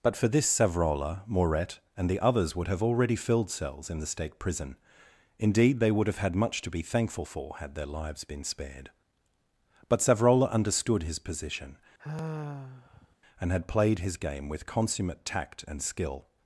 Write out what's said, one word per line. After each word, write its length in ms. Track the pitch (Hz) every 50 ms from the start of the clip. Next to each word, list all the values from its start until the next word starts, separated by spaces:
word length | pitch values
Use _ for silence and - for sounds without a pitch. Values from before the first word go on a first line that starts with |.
| -
But 140 | 120 101
for 100 | - -
this 200 | 113 113 151 -
Savrola, 720 | - - - 117 95 85 87 85 78 73 71 71 78 85 92 98
Moret, 520 | 110 101 92 90 82 78 78 87 - - - _ _ _
and 140 | - 92 87
the 100 | 92 -
others 360 | - 120 123 117 87 80 -
would 120 | 90 85
have 140 | 90 98 85
already 340 | 110 117 120 120 123 117 117
filled 360 | - - - 117 117 110 92
cells 380 | - - - 71 67 71 78 -
in 100 | 85 78
the 80 | 78
State 320 | - - - 82 76 - _
Prison; 380 | - 98 80 - 76 67 64 _ _ _ _ - - - _ _ _ _ _
indeed, 420 | - 110 107 98 110 117 127 143 117
they 120 | 113 110
would 160 | 107 104 107
have 100 | 104 95
had 180 | - 104 95 85
much 260 | 98 113 - - - -
to 80 | -
be 100 | 82 85
thankful 440 | 80 - - 117 113 107 - - 78
for 340 | - - 80 67 69 -
had 180 | - 80 71 71
their 100 | 76 73
lives 380 | 71 73 78 78 78 76 - -
been 220 | - 73 71 69
spared. 460 | - - - 71 67 67 65 67 - _ _ _ _ _ _ _ _ _ _ _ _ _ _ _ _ _ _ - _
But 100 | 120 113
Savrola 500 | - - 123 107 117 123 123 127 135 -
understood 520 | 113 113 104 104 - - - - 113 98 78
his 160 | 80 80 -
position, 600 | _ - 82 - 80 76 - - 67 67 69 _ _ _ _ _ - 147 156 156 160 160 156 151 151 147 143 139 135 131 131 127 123 _ - - - _ _ _ _ _ _ -
and 100 | 90 87
had 160 | 92 92 82
played 320 | - - 110 104 110 110 85
his 180 | 90 98 85
game 320 | - - 78 71 69 71 71
with 180 | 76 78 -
consummate 580 | - - 117 113 107 - - 98 87 - - _
tact 400 | - - 95 71 - - - -
and 160 | - 76 69
skill. 460 | - - - - 90 71 67 69 - _ _ _ _